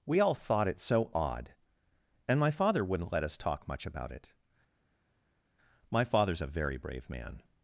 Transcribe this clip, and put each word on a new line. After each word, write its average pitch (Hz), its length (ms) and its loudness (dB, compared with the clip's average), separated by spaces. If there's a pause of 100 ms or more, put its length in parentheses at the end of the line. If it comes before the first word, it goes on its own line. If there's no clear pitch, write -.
We 156 140 2
all 202 140 4
thought 107 340 2
it - 120 -2
so 113 340 2
odd: 64 400 -2 (720)
and 131 120 4
my 151 100 4
father 180 340 2
wouldn't 90 280 -2
let 80 120 0
us 76 140 -4
talk - 300 -4
much - 180 -6
about 67 260 -8
it. - 220 -16 (1600)
My - 140 2
father's 101 360 2
a 76 60 -2
very 71 300 -2
brave 65 320 -10
man." - 340 -12 (200)